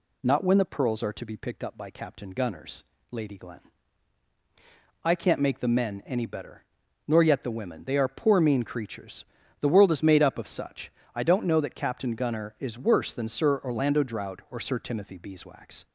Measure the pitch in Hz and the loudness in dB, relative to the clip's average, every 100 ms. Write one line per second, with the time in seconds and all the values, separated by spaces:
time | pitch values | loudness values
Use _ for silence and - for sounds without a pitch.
0 | _ _ 127 143 185 196 185 - 127 110 | _ _ 0 2 4 4 4 0 0 0
1 | 107 - 107 107 - - 110 110 101 - | -4 -6 -10 -8 -8 -8 -10 -8 -12 -10
2 | 110 - 98 95 123 85 71 - _ _ | -12 -10 -10 -4 -4 -4 -12 -14 _ _
3 | _ 117 107 98 90 87 _ _ _ _ | _ -10 -10 -12 -14 -16 _ _ _ _
4 | _ _ _ _ _ _ - _ _ _ | _ _ _ _ _ _ -20 _ _ _
5 | 165 175 185 160 139 131 120 120 117 98 | 0 2 2 4 2 0 0 2 0 -4
6 | - 123 113 98 85 82 _ _ _ _ | -4 -4 -4 -6 -12 -18 _ _ _ _
7 | - 160 160 143 127 113 98 82 90 139 | 2 4 4 2 0 -6 -8 -10 -2 0
8 | 131 - 220 196 156 135 113 120 107 - | 0 0 4 4 4 2 0 -6 -8 -12
9 | 107 - - _ _ _ 143 175 196 156 | -14 -16 -18 _ _ _ 4 6 6 6
10 | 156 151 143 - 104 - - - - _ | 4 6 4 0 -8 -8 -10 -12 -18 _
11 | _ 120 127 190 190 160 147 - 135 127 | _ -4 2 2 4 2 0 -4 -6 -4
12 | 127 113 123 113 107 _ 131 110 175 196 | -6 -2 -4 -4 -8 _ -8 -4 2 2
13 | - - 113 - 151 139 131 117 143 147 | 0 -6 -6 0 0 0 -2 -2 0 2
14 | 131 113 98 95 _ 123 - 123 - 113 | 0 -4 -6 -8 _ -10 -4 -6 -4 -8
15 | 98 92 101 92 90 82 - - - | -8 -12 -12 -14 -16 -20 -14 -14 -14